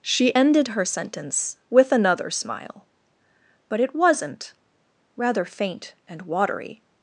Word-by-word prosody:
She 255 -2 +2
ended 280 +1 +4
her 205 -4 -2
sentence - - -4
with 260 +3 +6
another 195 -9 +2
smile, - - -7 0.8
but 215 +2 -3
it 260 +3 -1
wasn't 320 -3 +1 0.6
rather 240 -6 -1
faint 190 0 -8
and 170 -2 -15
watery. 185 +3 -4
240 Hz, 120 wpm, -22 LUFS, 190-265 Hz, 0.8 s, with